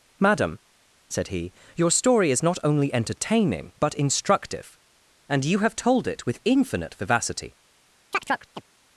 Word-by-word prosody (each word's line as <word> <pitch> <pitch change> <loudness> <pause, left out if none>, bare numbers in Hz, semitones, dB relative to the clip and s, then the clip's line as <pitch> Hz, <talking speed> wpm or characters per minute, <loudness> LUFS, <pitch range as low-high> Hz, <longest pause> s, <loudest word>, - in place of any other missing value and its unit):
'Madam,' 205 +1 +2 0.5
said - - -3
he, 90 0 -7 0.2
'your 170 0 +2
story 215 - +5
is 125 - +2
not 170 +2 +1
only 145 -2 +2
entertaining 185 - -1
but 150 0 +1
instructive; 140 -3 -1 0.5
and 140 -1 0
you 195 +8 +2
have 225 +2 +1
told 240 -2 +1
it - - -6
with 120 - -4
infinite 260 +4 +1
vivacity. - - -2
170 Hz, 125 wpm, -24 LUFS, 140-215 Hz, 0.5 s, story